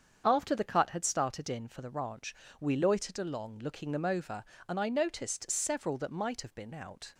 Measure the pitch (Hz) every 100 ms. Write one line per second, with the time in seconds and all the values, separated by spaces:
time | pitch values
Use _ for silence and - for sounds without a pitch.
0 | _ _ 214 277 - 247 - 175 - 175
1 | - - 131 - 147 117 117 - 127 143
2 | 123 110 - - - - 147 135 180 202
3 | - - 175 127 110 107 131 - 147 147
4 | 170 185 - 107 - - - 180 214 254
5 | 330 - 247 - - - - 294 170 135
6 | 143 156 220 240 120 - 107 160 - 95
7 | -